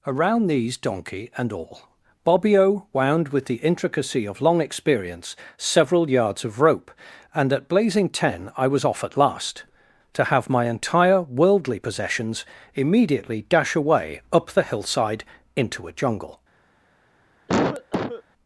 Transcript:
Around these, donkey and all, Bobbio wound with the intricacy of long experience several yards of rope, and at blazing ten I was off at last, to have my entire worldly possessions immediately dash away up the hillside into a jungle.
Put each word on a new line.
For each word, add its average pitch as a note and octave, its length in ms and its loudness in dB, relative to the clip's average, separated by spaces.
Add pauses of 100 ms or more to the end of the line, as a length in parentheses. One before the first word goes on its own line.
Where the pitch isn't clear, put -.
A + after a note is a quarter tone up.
Around F#3 400 0
these, B2 300 0
donkey G2 600 -8
and A#2+ 160 -4
all, E2 300 -12 (420)
Bobbio G3 680 4
wound C#3+ 360 2
with C#3 180 -2
the A#2 160 -4
intricacy D3+ 640 -2
of G2+ 160 -10
long E3 180 4
experience G2 760 -4 (220)
several E3+ 520 2
yards A#2 340 2
of A2 160 -8
rope, C#3+ 300 2 (460)
and C#3 180 2
at - 140 -6
blazing G3 420 0
ten C#3 480 -4
I C3 100 0
was C#3 160 0
off - 200 -2
at - 120 -10
last, - 500 0 (480)
to C#3 100 0
have C3 260 0
my B2 160 2
entire F3 560 2
worldly C#3+ 560 2
possessions A2 680 -6 (300)
immediately C#3+ 680 0
dash D#3 340 2
away C3+ 460 0 (100)
up - 200 2
the F3+ 120 2
hillside A2 600 -4 (320)
into A2 280 -4
a E2 80 -14
jungle. A2+ 460 -4 (2000)